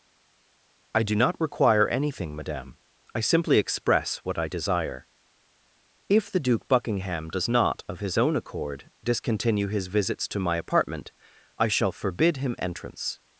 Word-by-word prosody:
"I 110 0 +3
do 105 0 0
not 120 +11 +3
require 110 -9 +4
anything, 130 - -2
madame; 70 -4 -8 0.4
I 110 - -1
simply 165 +2 +4
express 105 - +2
what - - -5
I - - -1
desire. - - -2 1.0
If 205 0 +4
the 185 -3 0
Duke 125 -5 +1
Buckingham 95 - 0
does 90 +1 -1
not, 120 0 +2
of - - -8
his - - -3
own - - +3
accord, 70 -1 -6
discontinue 110 -3 0
his 100 -3 -2
visits 100 0 0
to 100 - -3
my 85 -2 0
apartment 85 - -1 0.4
I - - +2
shall - - +2
forbid 135 - +1
him 130 -3 -2
entrance." 90 -1 -5
105 Hz, 150 wpm, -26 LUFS, 90-125 Hz, 1.0 s, require